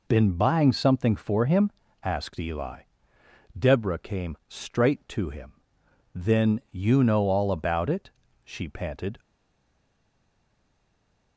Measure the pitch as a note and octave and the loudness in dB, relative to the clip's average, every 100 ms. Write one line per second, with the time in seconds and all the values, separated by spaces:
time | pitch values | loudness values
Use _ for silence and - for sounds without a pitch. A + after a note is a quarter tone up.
0 | _ A2 G#2 F2 A2+ E3 D3 - C#3 C3 | _ 2 2 2 0 4 2 4 0 2
1 | A#2+ G2+ - G#2 B2+ F#3 G#3 _ _ _ | 0 -2 -2 0 2 2 0 _ _ _
2 | F#2+ D#2 - - E2 D2+ C2+ B1+ _ _ | -6 -6 -8 -8 -6 -6 -8 -12 _ _
3 | _ _ _ _ _ - B2+ B2+ G#2 E2 | _ _ _ _ _ 0 4 4 2 -6
4 | - G2 F2 D#2 _ - - - A#2+ D3 | -6 -6 -6 -8 _ -16 -8 2 2 2
5 | - - E2 C#2+ C#2 _ _ _ _ _ | -6 -6 -6 -8 -16 _ _ _ _ _
6 | _ F#2 F2+ A2 A2 G#2+ _ F#2 G2 C3+ | _ -6 0 2 4 0 _ -4 2 2
7 | A#2+ G#2+ G2+ G2 G2+ F2+ E2+ E2 F2+ F#3 | 4 2 2 0 0 -2 -2 -2 -2 -4
8 | - _ _ _ - - E2 - E2+ C#2+ | -8 _ _ _ -20 -10 -10 -8 -10 -6
9 | F#2+ - _ _ _ _ _ _ _ _ | -8 -10 _ _ _ _ _ _ _ _
10 | _ _ _ _ _ _ _ _ _ _ | _ _ _ _ _ _ _ _ _ _
11 | _ _ _ | _ _ _